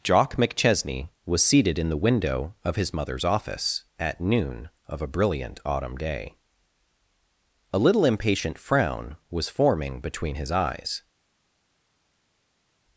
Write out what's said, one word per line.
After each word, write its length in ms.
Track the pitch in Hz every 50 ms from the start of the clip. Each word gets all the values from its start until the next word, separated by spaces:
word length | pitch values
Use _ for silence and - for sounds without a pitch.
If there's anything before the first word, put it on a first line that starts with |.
| _
Jock 320 | - 90 98 131 - -
McChesney 720 | - 120 117 - - - 123 104 - - 67 65 65 69 - _ _ _
was 180 | 82 87 82 -
seated 320 | - - 143 110 92 76
in 120 | 80 82 82
the 140 | 78 73 85
window 520 | 117 127 113 85 71 65 65 69 85 - _ _
of 100 | 85 82
his 180 | 104 92 - -
mother's 300 | 78 71 - 64 64 90
office 600 | 87 101 110 - - 98 - - - - - - _ _ -
at 200 | 90 78 - -
noon 500 | 85 95 117 120 85 69 62 58 57 - _ _ _
of 140 | - 73 71
a 60 | 76
brilliant 520 | 69 - 85 104 104 82 67 64 55 - - _
autumn 320 | 71 71 67 65 60 64
day. 380 | 65 78 80 73 58 50 - - _ _ _ _ _ _ _ _ _ _ _ _ _ _ _ _ _ _ _ _ _ _ _ _ _ _ _ -
A 40 |
little 280 | 95 113 165 214 226 170
impatient 520 | 131 113 101 107 110 98 - - 82 78
frown 600 | - - - 139 139 104 76 62 57 60 - 76 - _ _
was 200 | 85 85 78 -
forming 520 | - - 139 143 120 78 73 67 65 64
between 360 | - 73 - - 85 78 67
his 160 | 71 69 67
eyes. 520 | 85 92 90 67 - - - - - - _ _ _ _ _ _ _ _ _ _ _ _ _ _ _ _ _ _ _ _ _ _ _ _ _ _ _ _ _ _ _ _ _ _ _ _ _ _ _